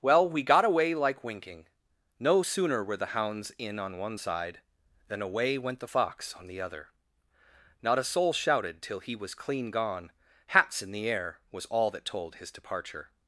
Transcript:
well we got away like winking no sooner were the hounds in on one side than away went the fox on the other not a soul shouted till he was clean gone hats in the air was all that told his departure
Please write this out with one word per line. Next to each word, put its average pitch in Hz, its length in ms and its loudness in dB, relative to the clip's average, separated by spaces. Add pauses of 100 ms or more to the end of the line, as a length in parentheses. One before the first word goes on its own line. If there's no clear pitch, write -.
well 160 240 8
we 160 140 0
got 156 240 8
away 165 300 4
like 135 280 0
winking 92 440 -10 (520)
no 170 220 6
sooner 160 460 0
were 101 100 -2
the 95 120 -4
hounds 107 520 -4
in 104 220 -6
on 95 160 -6
one 104 200 -6
side 85 460 -6 (480)
than 104 140 -4
away 117 340 -2
went 127 240 -6
the 123 80 -10
fox - 480 -2
on 90 140 -18
the 92 120 -10
other 85 280 -8 (920)
not 120 200 2
a 127 40 -4
soul 175 280 2
shouted 110 500 0
till 104 160 -8
he 120 160 -8
was 101 220 -10
clean 131 340 -4
gone 104 400 -4 (380)
hats - 340 4
in 95 80 -10
the 104 180 -4
air 90 300 -4 (140)
was 92 140 -10
all 110 260 2
that - 140 -12
told 85 300 -8
his 90 140 -14
departure - 600 -10 (180)